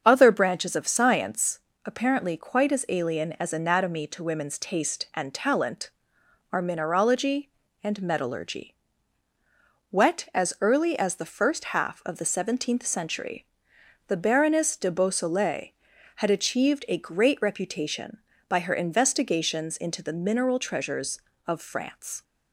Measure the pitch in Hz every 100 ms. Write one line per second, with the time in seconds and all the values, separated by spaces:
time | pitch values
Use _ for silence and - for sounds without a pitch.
0 | 220 262 254 220 185 180 180 156 - -
1 | 247 180 101 - - - _ _ - -
2 | 247 269 180 160 - 247 285 269 - 180
3 | 170 160 160 - 170 156 165 180 190 165
4 | 151 - 165 156 147 - - 170 151 -
5 | - - 139 - 269 233 123 160 - _
6 | _ _ _ _ _ 185 180 165 156 180
7 | 220 247 277 285 285 _ _ _ 208 208
8 | 180 151 127 127 87 - - _ _ _
9 | _ _ _ _ _ _ _ _ _ 190
10 | 262 349 - - 180 - 208 277 339 -
11 | 185 - 160 - 226 330 - 170 - -
12 | - - 240 - 185 247 - 240 - -
13 | 165 - - - _ _ _ _ - _
14 | _ 190 202 254 302 320 311 - 185 170
15 | 190 185 170 180 196 143 - _ _ _
16 | - - 202 196 - 247 269 285 - 175
17 | - 170 247 285 208 - 175 - 151 -
18 | - - _ _ _ 180 180 - 170 185
19 | 269 - 262 165 160 160 160 156 170 -
20 | - 165 185 233 254 254 - 160 135 131
21 | 135 - _ _ - - - - 76 -
22 | - - _ _ _